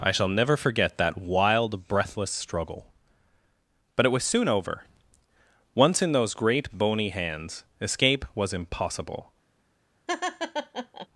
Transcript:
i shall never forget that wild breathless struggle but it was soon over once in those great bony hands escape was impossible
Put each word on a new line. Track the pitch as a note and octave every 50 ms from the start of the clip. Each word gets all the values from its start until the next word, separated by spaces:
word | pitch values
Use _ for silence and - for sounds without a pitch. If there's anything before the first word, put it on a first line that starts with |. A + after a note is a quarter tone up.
| -
i | F#2+
shall | F#2+ - G#2 F#2+
never | G2 G#2+ A#2+ C3+ D3+
forget | C#3 - C#3 A2+ A2+ F#2+ F2+ -
that | - F2 E2+ E2+
wild | F#2+ F#2+ F2 F#2 F#2 G2 G#2 A2 A2+ A#2 A2 G#2+ F#2+ F2+
breathless | _ G2+ G2 F#2 - - A2 G2+ -
struggle | - - - - - E2+ E2 - - - - _ _ _ _ _ _ _ _ _ _ _ _ _ _ _ _ _ _ _ _ _ _
but | - B2
it | C3
was | B2 C3 -
soon | - - A#3 B3
over | D3+ A2 G2+ E2+ - E2 - - - _ _ _ _ _ _ _ _ _ _ _ _ _ _ _ _ _
once | - C3+ D#3+ F#3 -
in | G3 E3+
those | D3 C3 A2+ G#2 -
great | - A2+ A2 A#2+ C#3+ C#3 - G#2+
bony | F#2 G#2 G#2+ G#2+ A2 G#2+ G2+
hands | F2+ G2 F2 E2+ D#2 D#2 D#2+ D#2+ - - _ _ _ _
escape | A2+ G#2+ - - C3+ C3 C#3 C3+ - - _
was | A2 G2+ F#2+
impossible | G2 F2 F2 - - - F#2 E2+ - - D#2 E2 - - - _ _ _ _ _ _ _ _ _ _ _ _ _ _ _ _ - F4 E4 F4 F4 - - E4 D#4+ - D4 C#4+ _ - C4 B3 _ - - C#4 _ _